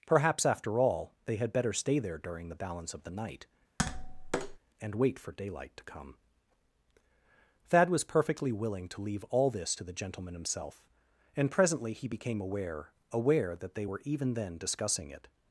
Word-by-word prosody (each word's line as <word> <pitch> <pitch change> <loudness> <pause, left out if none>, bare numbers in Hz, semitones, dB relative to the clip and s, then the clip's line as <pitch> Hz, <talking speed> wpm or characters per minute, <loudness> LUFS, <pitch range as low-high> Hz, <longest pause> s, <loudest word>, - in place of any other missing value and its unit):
Perhaps, 155 -1 +6
after 115 -4 +2
all, 130 0 +3
they 115 - -1
had 115 0 -2
better 120 -4 +2
stay 135 +8 +3
there 80 - -5
during 85 +1 -9
the 85 - -10
balance 85 0 -6
of - - -13
the - - -11
night, 110 +3 -8 1.3
and 105 -1 -7
wait 130 +3 +3
for - - -12
daylight 100 -1 -9
to - - -16
come. - - -14 1.5
Thad 175 0 +8
was 165 -4 +4
perfectly 155 -4 +2
willing 100 -4 -4
to 100 - -8
leave 105 -1 -5
all 130 +2 +4
this - - -1
to - - -8
the 90 - -11
gentleman 95 -2 -7
himself; 85 -2 -5 0.5
and 140 -1 +3
presently 160 - +4
he 130 - -7
became 115 -1 -4
aware 95 -6 -5 0.2
aware 115 - +3
that 95 +2 -11
they 105 -2 -3
were 100 0 -5
even 145 -3 0
then 105 -8 -4
discussing - - 0
it. - - -16
110 Hz, 175 wpm, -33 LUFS, 95-135 Hz, 1.5 s, Thad